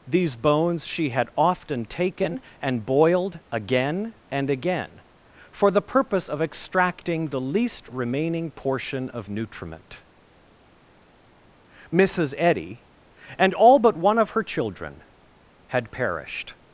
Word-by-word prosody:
These 170 -1 +1
bones 155 +5 +1
she 160 -4 -2
had 120 -1 -1
often 150 -9 +1
taken 185 - -3 0.2
and 125 -6 -3
boiled 170 +6 +3
again 135 - -1
and 140 +1 -2
again 145 +7 -3 0.5
for 200 - +4
the 205 +1 +3
purpose 205 -9 0
of 150 +1 -4
extracting 170 0 -1
the 135 -2 -4
least 205 - -2
remaining 145 +7 -3
portion 135 0 -4
of 115 -4 -11
nutriment. 100 -6 -10 1.9
Missus 175 -5 +3
Eddy 170 +1 0 0.5
and 190 0 +5
all 240 +8 +9
but 230 -5 +4
one 205 +7 +3
of 220 -2 +4
her 225 0 -1
children - - -6 0.6
had - - -3
perished. - - -5
160 Hz, 120 wpm, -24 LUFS, 130-185 Hz, 1.9 s, all